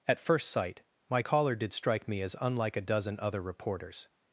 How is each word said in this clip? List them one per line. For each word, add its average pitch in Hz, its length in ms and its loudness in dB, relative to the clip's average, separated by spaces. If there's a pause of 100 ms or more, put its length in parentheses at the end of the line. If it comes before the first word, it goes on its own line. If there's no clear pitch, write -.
At 127 120 2
first - 300 2
sight 92 340 -2 (260)
my 123 120 2
caller 143 360 4
did 107 180 -2
strike - 340 0
me 101 160 -2
as 92 180 -4
unlike 120 360 0
a 107 40 0
dozen 104 380 0
other 101 220 -2
reporters. 92 680 -8 (240)